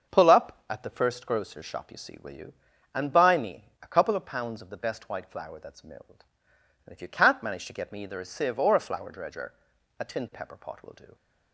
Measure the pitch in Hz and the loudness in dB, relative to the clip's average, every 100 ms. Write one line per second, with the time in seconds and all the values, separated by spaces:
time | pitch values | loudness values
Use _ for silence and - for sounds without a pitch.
0 | _ - 170 196 - - _ 107 113 - | _ 6 10 10 6 -20 _ -10 -10 0
1 | 123 117 - 113 98 - - - - - | 0 0 -4 -4 -4 -12 -10 -10 -10 -16
2 | - - 71 71 - _ _ _ _ 127 | -16 -14 -16 -14 -16 _ _ _ _ -6
3 | 143 160 180 175 107 69 - _ - 170 | 2 6 6 4 -2 -10 -20 _ 2 4
4 | - 202 - 131 117 110 92 98 113 110 | 4 0 -4 -8 -6 -10 -14 -6 -6 -6
5 | - 95 - 92 80 80 73 - 78 69 | -8 -8 -8 -12 -10 -12 -16 -18 -18 -18
6 | - - _ _ _ _ _ _ - - | -20 -20 _ _ _ _ _ _ -20 -16
7 | 90 - 214 277 113 92 - - 90 104 | -14 4 4 4 -6 -6 -10 -10 -8 -8
8 | 101 95 92 - 143 117 170 202 - 90 | -10 -10 -10 -4 -4 0 2 2 0 -10
9 | 92 82 80 - 64 _ _ _ _ _ | -10 -12 -12 -10 -12 _ _ _ _ _
10 | 117 147 120 - - - - - - - | -8 -8 -10 -12 -14 -12 -14 -14 -18 -20
11 | - - _ _ _ | -20 -20 _ _ _